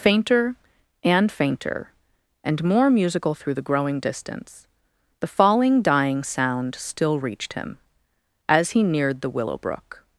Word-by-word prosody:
Fainter 235 +4 +3 0.5
and 185 +5 +4
fainter, 145 -6 -4 0.5
and 155 +1 -2
more 230 +10 +4
musical 180 - +1
through 145 -1 -5
the 135 - -5
growing 140 0 -1
distance, 130 - -9 0.5
the - - -4
falling 245 +6 +4
dying 140 -3 +2
sound 125 -1 -2
still 155 0 -2
reached 125 -7 -7
him, - - -10 0.7
as 160 +2 +4
he 230 - +3
neared 145 -8 0
the 135 - -4
Willow 125 -3 -5
Brook. - - -10
155 Hz, 135 wpm, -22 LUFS, 135-210 Hz, 0.7 s, and